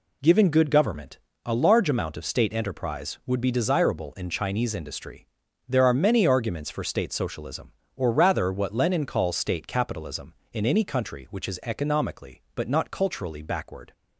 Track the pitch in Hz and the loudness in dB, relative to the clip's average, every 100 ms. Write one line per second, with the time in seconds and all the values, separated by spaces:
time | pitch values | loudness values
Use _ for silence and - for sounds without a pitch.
0 | _ _ 143 180 196 151 156 147 131 80 | _ _ 4 6 6 4 4 4 2 -4
1 | 69 - _ _ - 117 165 233 170 123 | -10 -18 _ _ -4 2 4 4 4 0
2 | 80 78 - - 110 110 104 - 80 69 | -2 -6 -4 0 2 0 -4 -4 -6 -6
3 | 73 - - 127 127 120 110 143 165 80 | -10 -12 -4 0 0 0 2 2 2 0
4 | 76 80 90 - 98 101 120 104 78 - | -8 -6 -6 -4 -2 0 -2 -2 -6 -10
5 | - 62 _ _ _ _ - 131 127 123 | -12 -16 _ _ _ _ 0 4 4 4
6 | 190 240 170 131 110 85 76 - 92 110 | 4 4 4 4 2 -4 -6 -8 -4 -2
7 | 85 - 92 - 76 - - _ _ - | -2 -2 -4 -4 -10 -12 -16 _ _ -2
8 | 127 120 185 139 92 98 98 107 160 180 | 2 4 4 4 0 0 -2 0 0 0
9 | 135 117 90 - - 87 - 127 123 82 | -2 0 0 -2 -2 -4 -2 -4 -2 -4
10 | 76 - 69 _ _ 113 107 190 214 131 | -8 -10 -12 _ _ -2 0 2 0 -2
11 | 107 71 65 98 - 92 - 113 147 151 | -4 -10 -10 -8 -8 -8 -8 -4 -2 0
12 | 107 - 67 - _ - 113 143 - - | -2 -6 -16 -18 _ -6 -2 -2 -2 -2
13 | 190 - 90 78 78 85 - 67 - _ | -2 0 -6 -6 -4 -6 -6 -14 -16 _
14 | _ | _